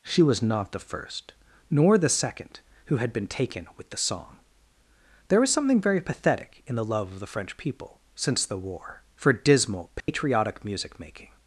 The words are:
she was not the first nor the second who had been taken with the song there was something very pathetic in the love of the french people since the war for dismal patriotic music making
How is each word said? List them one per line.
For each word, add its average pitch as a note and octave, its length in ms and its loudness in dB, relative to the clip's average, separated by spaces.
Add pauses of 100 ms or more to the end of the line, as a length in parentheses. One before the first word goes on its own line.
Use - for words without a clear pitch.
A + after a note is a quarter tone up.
she - 180 2
was C#3 200 4
not A2 300 -2
the G2 80 -10
first - 540 -12 (380)
nor E3 260 6
the D#3+ 120 2
second - 500 -4 (260)
who C#3+ 120 0
had A#2 160 -2
been G2+ 140 -4
taken F#2+ 400 -6 (100)
with - 140 -18
the - 60 -10
song - 420 -6 (920)
there G3 100 6
was C4 140 4
something C4+ 260 4
very G3 220 2
pathetic - 640 -2
in B2 100 -6
the A2+ 80 -2
love G#2+ 300 -2
of F#2+ 60 -14
the G2+ 80 -10
french - 320 -10
people - 420 -10 (160)
since B2 300 -2
the G2 120 -6
war F#2 460 -12 (100)
for C3+ 200 4
dismal A2+ 600 4
patriotic A2+ 680 -2
music G2 340 -8
making - 300 -20 (180)